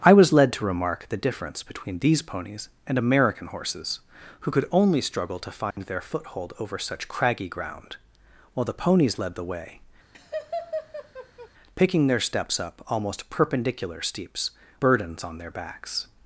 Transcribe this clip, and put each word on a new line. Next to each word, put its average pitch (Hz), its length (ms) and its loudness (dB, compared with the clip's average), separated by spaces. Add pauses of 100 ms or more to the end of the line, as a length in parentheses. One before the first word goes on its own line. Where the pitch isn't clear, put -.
I 180 100 12
was 196 200 10
led 147 200 8
to - 120 -6
remark 90 440 -2
the 101 140 -6
difference 98 380 -4
between - 380 -10
these 151 240 4
ponies 98 460 -10 (180)
and 131 100 0
American 120 500 2
horses, - 520 -8 (420)
who 147 100 -4
could 135 200 2
only 185 280 4
struggle 92 380 -4
to 95 140 -10
find 101 320 -6
their 92 180 -6
foothold - 560 -8
over 107 220 -8
such - 280 -8
craggy 110 400 0
ground, - 500 -12 (580)
while 123 100 -2
the 110 80 -4
ponies 175 460 2
led 92 160 -6
the 90 80 -8
way, 87 380 -10 (1900)
picking 170 320 2
their 123 120 2
steps - 380 -4
up 87 300 -10
almost 104 420 -4
perpendicular 120 720 -2
steeps - 480 -8 (300)
burdens 107 440 2
on 82 140 -10
their 85 140 -12
backs. - 560 -10 (180)